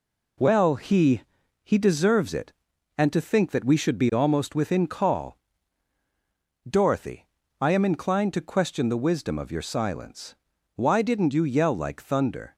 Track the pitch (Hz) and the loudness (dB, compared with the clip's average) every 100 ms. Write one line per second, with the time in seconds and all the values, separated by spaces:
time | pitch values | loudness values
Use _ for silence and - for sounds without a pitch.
0 | _ _ _ _ 180 214 175 135 - 196 | _ _ _ _ 2 4 2 0 0 4
1 | 151 120 _ _ _ _ _ 208 202 147 | 4 2 _ _ _ _ _ 2 2 2
2 | 190 226 139 76 - _ _ _ _ - | 2 2 -2 -8 -10 _ _ _ _ -2
3 | 147 160 - 220 175 127 113 151 - 107 | 0 0 0 0 2 0 2 2 2 0
4 | 120 113 147 147 135 151 147 180 170 - | 0 2 0 0 -2 -4 -2 0 -2 0
5 | 190 95 95 - _ _ _ _ _ _ | -2 -2 -6 -16 _ _ _ _ _ _
6 | _ _ _ _ _ _ 123 190 190 98 | _ _ _ _ _ _ -2 2 2 0
7 | 67 62 _ _ _ _ 143 196 196 160 | -6 -14 _ _ _ _ 0 2 0 0
8 | - 190 208 170 - 196 170 - 117 117 | -2 0 0 -4 -4 -2 -2 -2 -2 0
9 | 143 165 - 76 67 80 - 123 107 73 | -2 -2 -4 -6 -6 -8 -6 -4 -4 -6
10 | 60 - - _ _ _ _ - 123 208 | -12 -18 -20 _ _ _ _ -4 0 0
11 | 226 226 160 143 160 127 165 101 73 - | 0 0 0 0 0 2 0 -2 -6 -8
12 | - 135 131 64 55 | -4 -2 0 -4 -14